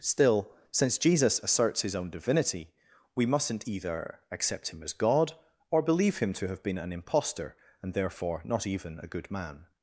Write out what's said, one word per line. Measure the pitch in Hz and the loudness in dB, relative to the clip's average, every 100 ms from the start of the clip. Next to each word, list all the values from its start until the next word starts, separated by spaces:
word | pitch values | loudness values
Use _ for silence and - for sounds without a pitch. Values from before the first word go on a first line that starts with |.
"Still, | - - 135 107 98 - _ | -2 4 6 6 0 -16 _
since | - 131 | 0 2
Jesus | - 165 175 139 - | 4 4 6 4 2
asserts | - - 113 - | 0 2 2 2
his | 101 | -2
own | 92 90 | -4 -6
divinity, | 82 120 160 - 87 78 _ _ _ _ | -6 0 2 2 -4 -12 _ _ _ _
we | - | 0
mustn't | 120 143 - 110 - | 2 2 0 -4 -4
either | 98 90 82 - - _ | -6 -4 -6 -8 -12 _
accept | 92 - 95 - | -6 -4 -4 -8
him | 80 | -10
as | 80 | -12
God, | - 110 139 160 - _ _ _ | 0 2 4 2 -4 _ _ _
or | 160 | 2
believe | 156 170 202 - | 2 2 2 2
him | - | -2
to | 90 95 | 0 -4
have | 95 | -4
been | 104 92 | -4 -4
an | 87 | -6
impostor | 87 - 151 - - 76 - _ _ | -8 0 0 0 -8 -10 -12 _ _
and | 95 | -4
therefore | 98 95 - 87 82 | -2 -2 -4 -4 -4
not | 113 113 | -4 -4
even | 101 95 85 80 | -2 -4 -6 -12
a | 87 | -8
good | 90 - | -10 -8
man. | 98 82 71 82 _ | -8 -8 -12 -20 _